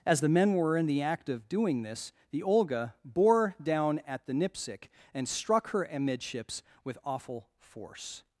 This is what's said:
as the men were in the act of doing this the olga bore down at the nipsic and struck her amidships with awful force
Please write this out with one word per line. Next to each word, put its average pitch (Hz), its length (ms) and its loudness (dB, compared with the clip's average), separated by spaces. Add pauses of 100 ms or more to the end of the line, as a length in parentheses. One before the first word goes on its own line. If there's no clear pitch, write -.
as 156 160 4
the 151 80 4
men 185 240 6
were 160 220 2
in 165 120 2
the 143 140 0
act 156 280 -4
of 117 180 -6
doing 170 360 0
this 110 280 -10 (200)
the 143 120 -4
olga 151 520 2 (100)
bore 202 560 4
down 151 460 0
at 135 180 -8
the 135 80 -4
nipsic 139 560 -4 (240)
and 131 140 -4
struck - 420 0
her 190 160 0
amidships 131 800 -4 (200)
with 127 200 -8
awful 131 460 -8 (100)
force - 640 -16 (160)